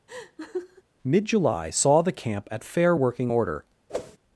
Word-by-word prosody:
Mid 185 Hz, +11 st, +1 dB
July 85 Hz, -, 0 dB
saw 145 Hz, -, +4 dB
the 185 Hz, 0 st, -2 dB
camp 105 Hz, -3 st, -8 dB
at 110 Hz, -, -9 dB
fair 175 Hz, 0 st, +2 dB
working 125 Hz, -5 st, -1 dB
order. 115 Hz, -11 st, -2 dB
130 Hz, 125 wpm, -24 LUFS, 110-175 Hz, -, saw